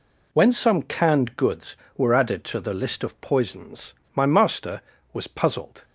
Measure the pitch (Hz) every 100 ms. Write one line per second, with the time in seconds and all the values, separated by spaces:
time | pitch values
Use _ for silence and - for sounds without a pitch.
0 | _ _ _ 147 220 240 233 185 - -
1 | 165 147 120 - 123 82 - - - -
2 | 120 123 117 92 - 110 101 95 127 -
3 | 110 - - 135 117 95 90 - - _
4 | _ - 139 170 214 - 90 98 _ _
5 | _ - - - - 110 76 - _